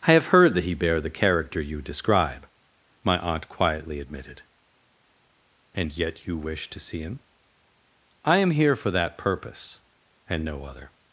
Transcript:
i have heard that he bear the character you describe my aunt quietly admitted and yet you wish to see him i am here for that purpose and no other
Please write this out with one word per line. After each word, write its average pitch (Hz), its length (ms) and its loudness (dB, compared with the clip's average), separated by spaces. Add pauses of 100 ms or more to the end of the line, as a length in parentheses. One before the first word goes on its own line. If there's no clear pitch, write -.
i 165 100 8
have 160 140 6
heard 175 280 6
that 87 80 0
he 90 100 -2
bear 82 260 2
the 78 120 -4
character 87 500 0
you 76 180 -6
describe 76 680 0 (560)
my 90 160 2
aunt 82 280 -4
quietly 78 520 -2
admitted 69 420 -14 (1300)
and 80 200 -4
yet 82 300 -4
you 87 120 -6
wish 78 340 -8
to - 80 -14
see 80 220 -10
him 82 180 -10 (1040)
i 170 120 4
am 196 140 4
here 147 240 4
for - 140 -4
that 87 300 -2
purpose - 580 -6 (520)
and 80 160 -2
no 73 180 -8
other 67 300 -16 (200)